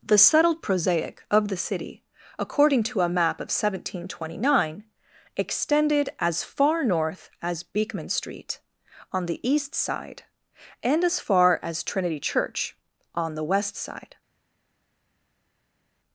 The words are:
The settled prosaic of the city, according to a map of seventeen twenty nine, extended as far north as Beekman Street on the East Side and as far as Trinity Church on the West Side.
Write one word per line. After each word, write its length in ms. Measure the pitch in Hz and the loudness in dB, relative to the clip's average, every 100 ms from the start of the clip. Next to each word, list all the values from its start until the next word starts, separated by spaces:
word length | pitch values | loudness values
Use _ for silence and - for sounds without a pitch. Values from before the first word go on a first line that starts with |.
The 140 | - 208 | 4 6
settled 460 | - 311 339 330 | 6 6 4 0
prosaic 600 | - 185 170 170 - - - | -2 0 2 0 -2 -12 2
of 200 | 214 208 | 2 2
the 80 | 190 | -4
city, 460 | - 185 - - _ _ - - | -4 -4 -6 -12 _ _ -18 -8
according 420 | - - 302 269 | -4 4 4 4
to 180 | 220 - | 0 0
a 80 | 175 | 0
map 300 | 175 165 - | 2 0 -2
of 120 | - | -6
seventeen 560 | - 208 190 - 180 170 | -2 -2 -2 -8 -8 -10
twenty 420 | - 160 165 254 | -8 -8 -2 2
nine, 340 | 254 156 165 - _ _ - _ - | 2 0 -6 -16 _ _ -20 _ -6
extended 720 | 196 - - 294 302 294 285 - | -4 -4 0 2 4 2 0 -2
as 260 | 175 165 | -2 -2
far 400 | - - 285 330 | -8 0 2 2
north 460 | 262 170 156 180 - _ | 0 0 0 -6 -20 _
as 220 | 175 175 | -6 -6
Beekman 480 | - 208 214 180 156 | -4 -2 -2 -4 -4
Street 520 | - - - - - _ _ _ - - | -6 -6 -12 -10 -12 _ _ _ -20 -6
on 160 | 185 175 | -4 -2
the 120 | 170 247 | -2 0
East 280 | 285 - | 0 0
Side 480 | - - 143 71 - - _ _ _ - - | -6 -4 -4 -8 -14 -20 _ _ _ -20 -6
and 220 | 247 320 | 0 2
as 160 | 349 - | 2 0
far 400 | - 185 180 170 | 2 6 6 4
as 220 | 170 165 | -2 -6
Trinity 360 | - 196 180 151 | -4 -2 -2 -2
Church 560 | - 262 - - - _ _ _ _ | -2 -2 -2 -4 -8 _ _ _ _
on 220 | - 165 | -4 -4
the 80 | 156 | -4
West 320 | 156 196 208 | 0 0 0
Side. 400 | - - - - - _ _ _ _ _ _ _ _ _ _ _ _ _ _ _ _ _ _ _ | -8 -12 -12 -14 -20 _ _ _ _ _ _ _ _ _ _ _ _ _ _ _ _ _ _ _